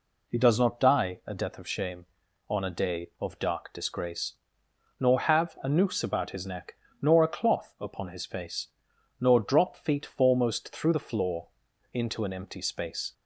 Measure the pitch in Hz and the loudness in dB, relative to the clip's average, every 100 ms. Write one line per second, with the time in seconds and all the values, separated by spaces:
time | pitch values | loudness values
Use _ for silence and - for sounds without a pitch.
0 | _ _ _ 120 120 113 123 - 131 139 | _ _ _ 2 4 4 0 4 4 4
1 | 92 90 - 101 92 - 92 - 95 90 | 0 -6 -10 -6 -6 -6 -8 -4 -4 -6
2 | 87 _ _ _ _ 104 92 85 95 85 | -14 _ _ _ _ -4 -2 -2 -2 -2
3 | 85 _ 98 - 92 85 - - - - | -6 _ -8 -2 -4 -2 -8 -8 -8 -6
4 | 87 85 - _ _ _ _ _ _ _ | -6 -6 -10 _ _ _ _ _ _ _
5 | 127 127 - 156 170 - 135 151 196 - | 2 4 4 2 0 -6 0 2 2 0
6 | 104 101 87 95 95 90 - _ _ _ | -4 -2 -4 -6 -8 -8 -12 _ _ _
7 | 147 165 160 - 233 185 - _ 104 - | 4 4 4 0 0 0 -4 _ -10 -8
8 | 92 92 - 98 87 - - _ _ _ | -10 -10 -8 -8 -8 -10 -12 _ _ _
9 | _ _ 127 120 104 139 180 - - 143 | _ _ 4 4 6 4 2 -4 -4 -4
10 | - - 131 127 120 - - - 160 165 | -4 2 4 4 0 -2 -10 -2 0 0
11 | - 110 92 85 - _ _ _ _ 123 | -2 -2 -2 -4 -10 _ _ _ _ -4
12 | 117 - 101 92 95 95 - - 85 - | -4 -4 -4 -4 -8 -8 -8 -6 -6 -6
13 | - _ | -10 _